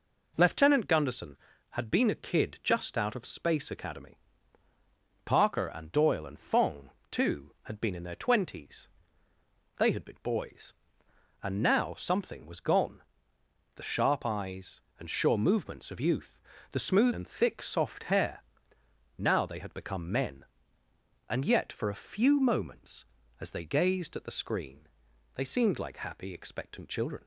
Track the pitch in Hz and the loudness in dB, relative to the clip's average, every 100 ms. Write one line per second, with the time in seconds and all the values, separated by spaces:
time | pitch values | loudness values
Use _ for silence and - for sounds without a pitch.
0 | _ _ _ - 175 - 285 277 156 160 | _ _ _ 4 4 6 6 4 4 2
1 | 143 - 76 67 - _ _ - 113 208 | 2 -4 -8 -14 -20 _ _ -6 0 4
2 | 240 - - 170 87 - - 226 - 120 | 4 0 0 2 2 -2 0 0 0 -2
3 | 107 120 - - 165 156 - 95 85 71 | 0 -2 -8 -4 0 0 -2 -6 -6 -8
4 | 67 - _ _ _ _ _ _ _ _ | -14 -20 _ _ _ _ _ _ _ _
5 | _ _ - 139 208 - 87 80 80 147 | _ _ 2 4 6 2 -2 -6 -2 2
6 | 156 95 76 73 - 233 165 73 69 _ | 4 2 -4 -12 0 2 2 -2 -16 _
7 | _ - 254 78 73 _ - 104 113 87 | _ 0 0 0 -6 _ -12 -2 -2 -2
8 | 87 87 - 233 185 85 71 - - _ | -6 -4 2 2 2 -8 -14 -18 -18 _
9 | _ _ _ _ _ _ _ - 240 107 | _ _ _ _ _ _ _ 0 0 0
10 | - - 123 113 73 - - _ _ _ | -6 -8 -2 -2 -2 -12 -20 _ _ _
11 | _ _ _ _ 101 98 151 254 80 - | _ _ _ _ -4 0 2 2 -2 -6
12 | - 190 - 67 76 85 - 185 - - | 0 0 -2 -12 -12 -6 2 2 2 -6
13 | _ _ _ _ _ _ _ - - - | _ _ _ _ _ _ _ -12 -6 0
14 | 120 143 120 107 95 95 92 - _ _ | 2 2 0 -2 -4 -6 -10 -16 _ _
15 | - - 151 110 120 214 - 69 - 92 | -6 2 4 4 4 2 -2 -10 -10 -2
16 | 151 135 - - - - - - - 190 | 0 0 -4 -20 -20 -20 -6 -2 2 4
17 | 247 180 180 - 233 - - 175 147 - | 4 2 -6 0 0 0 -4 -2 -2 -4
18 | - 196 120 - _ _ _ _ _ _ | 0 0 0 -6 _ _ _ _ _ _
19 | _ - 113 180 92 85 98 90 - 92 | _ -4 0 2 0 -4 -8 -10 -6 -6
20 | 85 113 101 67 69 _ _ _ _ _ | 0 0 -2 -6 -20 _ _ _ _ _
21 | _ _ _ 120 147 233 - - 107 101 | _ _ _ -2 2 2 0 -4 -4 -4
22 | - - 254 285 262 151 80 - - - | -10 2 4 6 4 2 -2 -10 -18 -18
23 | - _ _ _ 82 90 80 139 185 185 | -20 _ _ _ -8 -6 -2 0 2 0
24 | 170 - - - - 104 71 69 - _ | -4 -8 -6 -8 -4 -4 -4 -14 -20 _
25 | _ _ _ - 139 - 226 135 73 - | _ _ _ -6 -2 2 2 2 -4 -6
26 | 85 - 95 87 - - - - - - | -10 -8 -10 -8 -10 -10 -10 -14 -8 -4
27 | 131 - | -4 -4